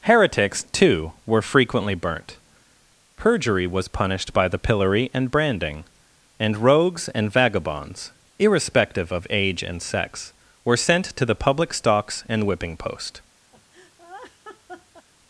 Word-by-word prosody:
Heretics, 195 - +4
too, 80 +1 +3
were 110 -1 +2
frequently 120 -5 +2
burnt. 85 - -7 0.8
Perjury 120 - +1
was 95 +1 -4
punished 95 0 -3
by 95 - +3
the - - -4
pillory 105 +2 +1
and 130 0 -1
branding, 100 - -1 0.6
and 110 -1 0
rogues 160 +9 +3
and 105 -1 -2
vagabonds, 90 - -1 0.3
irrespective 165 - +2
of 90 -1 -5
age 95 -4 0
and 85 0 -9
sex, - - -6 0.3
were 120 0 +3
sent 170 +10 +3
to 130 - -3
the 110 - +1
public 150 +7 0
stocks 105 0 0
and 110 -2 -1
whipping 85 -4 -4
post. - - -10
110 Hz, 120 wpm, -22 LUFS, 95-130 Hz, 0.8 s, Heretics